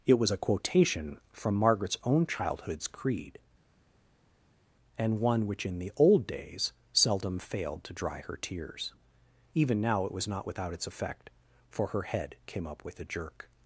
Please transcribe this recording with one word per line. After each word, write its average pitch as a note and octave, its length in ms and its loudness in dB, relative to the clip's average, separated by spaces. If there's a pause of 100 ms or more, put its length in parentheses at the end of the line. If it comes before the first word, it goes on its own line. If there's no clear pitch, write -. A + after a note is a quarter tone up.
it C3 120 10
was A2+ 140 2
a G2 60 0
quotation E2+ 800 2 (120)
from G#2 240 0
Margaret's G#2 480 4
own D3+ 220 4
childhood's D#2 640 -4
creed, G2 500 -4 (1600)
and A2 220 0
one A#2 260 2
which G2+ 200 -6
in F2+ 120 -6
the F2+ 180 -8
old D#3+ 300 6
days - 460 -8 (200)
seldom G2 460 2
failed E2+ 460 -6
to - 100 -16
dry D2+ 280 -6
her - 160 -10
tears. - 540 -8 (600)
Even B2+ 260 2
now G#2+ 260 2
it F#2+ 60 -6
was - 160 -4
not G2 200 -6
without F2+ 260 -4
its - 140 -8
effect, - 420 -8 (400)
for G#2 180 -2
her G2 160 -4
head D2+ 320 -6 (120)
came F2+ 180 -6
up D#2 180 -12
with - 160 -12
a E2 60 -8
jerk. - 440 -10 (160)